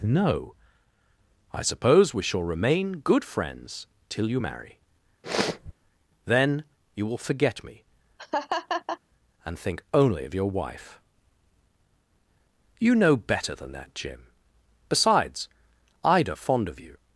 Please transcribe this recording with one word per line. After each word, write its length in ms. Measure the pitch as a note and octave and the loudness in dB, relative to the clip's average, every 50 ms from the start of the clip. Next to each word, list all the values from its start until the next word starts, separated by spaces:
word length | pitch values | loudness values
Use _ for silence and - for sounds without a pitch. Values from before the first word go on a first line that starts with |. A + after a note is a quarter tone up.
| G#2 | 2
"No. 520 | G#2+ B2+ F3 G#3 D#3 F2+ C#2 C2 - - _ _ _ _ _ _ _ _ _ _ _ _ _ _ _ _ _ _ _ - | 2 2 4 4 2 0 0 -4 -10 -18 _ _ _ _ _ _ _ _ _ _ _ _ _ _ _ _ _ _ _ -10
I 80 | - | -4
suppose 500 | - - - - - A#2 D3 F#3 G3+ - | -4 -4 -4 0 4 6 6 6 6 4
we 120 | - G2+ - | 0 -4 -4
shall 180 | - - F#2+ | -2 -2 -2
remain 600 | E2+ E2+ E2 E2 G2 B2 D#3 F#3 F#3+ G3 F#3+ D#3 - | -2 -2 -2 0 2 2 2 0 -2 -6 -8 -6 2
good 220 | - A#2+ C4+ - | 2 2 2 2
friends 640 | - - G#3+ E2 C#2+ B1+ B1 B1 - - - - _ _ _ _ | -2 -4 -4 -4 -4 -8 -14 -16 -16 -16 -16 -16 _ _ _ _
till 220 | _ - - G#2+ A2 | _ -6 -4 -4 -2
you 100 | A#2+ | -2
marry. 420 | B2+ A2 D2+ A#1+ A#1+ A1 - - _ _ _ _ _ _ _ _ _ _ - - - - - - - - - - _ _ _ _ _ _ _ _ _ _ | -4 -4 -6 -8 -10 -16 -18 -20 _ _ _ _ _ _ _ _ _ _ -6 -2 -2 -2 -2 -4 -10 -14 -20 -20 _ _ _ _ _ _ _ _ _ _
Then 400 | - A2+ C3 C3+ C#3+ C#3+ D3 D3+ _ _ _ _ _ _ | 2 2 4 4 2 0 -4 -6 _ _ _ _ _ _
you 100 | - G#2 | -6 -4
will 120 | A2 G#2+ | -4 -4
forget 460 | A2+ - - C#3+ B2+ C#3+ B2+ - - - | -6 -4 -4 0 0 0 0 0 -4 -16
me, 220 | - - - _ _ _ _ _ _ _ _ - _ - C#4+ C#4+ - F#4 E4+ F4 _ E4+ E4+ - - E4+ - _ _ _ _ _ _ _ _ _ | -18 -20 -20 _ _ _ _ _ _ _ _ -10 _ -6 -6 -4 -4 -6 -6 -4 _ -6 -6 -4 -6 -10 -10 _ _ _ _ _ _ _ _ _
and 160 | - E2+ - | -10 -10 -6
think 240 | - G2 E2+ - _ _ - | -6 -6 -6 -6 _ _ 4
only 300 | C#3+ C#3 B2+ F#2 D2 C2 | 4 4 4 2 -2 -6
of 100 | C#2+ F2 | -6 -4
your 160 | F#2+ G2 G2+ | -2 -2 -2
wife." 520 | F#2+ F#2+ D#2 B1+ - - - - - - _ _ _ _ _ _ _ _ _ _ _ _ _ _ _ _ _ _ _ _ _ _ _ _ _ _ _ _ _ _ _ _ _ _ _ _ | -2 -4 -6 -6 -10 -14 -18 -20 -20 -20 _ _ _ _ _ _ _ _ _ _ _ _ _ _ _ _ _ _ _ _ _ _ _ _ _ _ _ _ _ _ _ _ _ _ _ _
"You 160 | A3+ A#3 B3 | 2 4 6
know 220 | A3+ G3+ E3 D3 | 6 6 6 4
better 360 | A#2 - - G#2 - - - C#2+ | 4 2 -2 -2 -2 -2 -8 -10
than 200 | - C2 C2 C2+ | -10 -12 -14 -12
that 200 | C2+ C2 - _ | -14 -14 -14 _
Jim. 340 | - - C#2 C2 B1 A#1+ _ _ _ _ _ _ _ _ _ _ _ _ | -12 -10 -10 -12 -14 -20 _ _ _ _ _ _ _ _ _ _ _ _
Besides 640 | _ D3+ - - A3 G#3+ D#3+ F#2 - - - - _ _ _ _ _ _ _ _ _ _ _ | _ 0 2 4 4 4 4 2 0 -8 -12 -14 _ _ _ _ _ _ _ _ _ _ _
Ida 360 | - D#3 F3+ F#3 C#3+ F2+ D#2 | 2 4 4 4 2 0 -4
fond 320 | - - - C3 B2 G#2+ E2+ | -6 -2 -2 0 0 0 -4
of 100 | D2+ - | -6 -12
you." 200 | - - - _ _ _ _ | -18 -20 -20 _ _ _ _